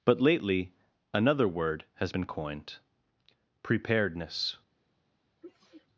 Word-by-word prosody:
But 120 0 +5
lately 95 - +3 0.4
another 130 +7 +4
word 80 -3 -3
has - - -4
been 90 -1 -3
coined, 75 -2 -9 0.8
"preparedness". 105 -8 0
95 Hz, 80 wpm, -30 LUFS, 80-115 Hz, 0.8 s, But